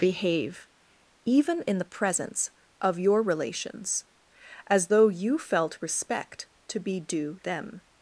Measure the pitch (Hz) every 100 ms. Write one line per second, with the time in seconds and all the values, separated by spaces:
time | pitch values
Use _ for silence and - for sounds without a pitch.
0 | 185 180 185 165 123 180 - _ _ _
1 | _ _ - 269 294 339 - 190 - -
2 | 196 175 - - - _ _ _ 190 175
3 | 190 208 220 156 127 - - - 202 -
4 | - _ _ _ - - - 196 175 214
5 | 220 175 208 302 - 180 160 - 165 -
6 | - 180 - - - _ - 214 190 190
7 | 156 165 147 185 175 170 - 180 _ _